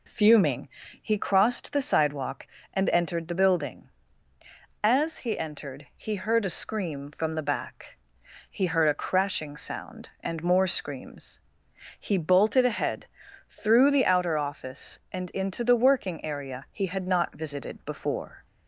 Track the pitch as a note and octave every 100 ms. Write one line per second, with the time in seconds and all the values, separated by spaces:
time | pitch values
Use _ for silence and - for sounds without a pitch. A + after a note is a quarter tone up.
0 | - - G#3 A3+ D#3+ B2+ D3+ - - -
1 | - G#3+ - F#3+ A3+ B3 - C#4+ C4+ F3
2 | D3 D3 B2+ C3+ - - - - F#3+ F3
3 | E3+ E3+ E3 E3+ F#3+ F3+ C#3+ F#2+ C3 _
4 | _ _ _ _ - - _ _ G#3+ C4
5 | D#4 - A#3+ G#3 D#3+ D3+ C#3+ C3+ - _
6 | - G3 G3+ A#3 G3+ - - G#3+ F3 C#3
7 | C#3+ - D#3+ D#3 D3 B2 - _ - -
8 | _ _ - - _ - F3+ E3 D#3 D3
9 | - F#3 G3 - D3+ D3 - A2+ F2 -
10 | - _ - E3 E3+ F3+ F#3 - - C3+
11 | G2+ - - - _ _ _ _ - -
12 | - G3 D#3 F#3 G#3+ C4 B3 - D3 A2
13 | - _ - - _ - G#3+ A#3 C#4 C#4
14 | - F3+ F3 D#3 C#3+ D3 C3 C3+ - -
15 | _ F#3 F3+ - F#3+ - A#3 A#3+ B3+ C4+
16 | F#3+ E3 D#3 C#3+ C3+ B2+ - - F#3+ F#3+
17 | F#3 F3+ - D3 D#3 C#3+ - - - D3
18 | D3+ A2+ D2 - _ _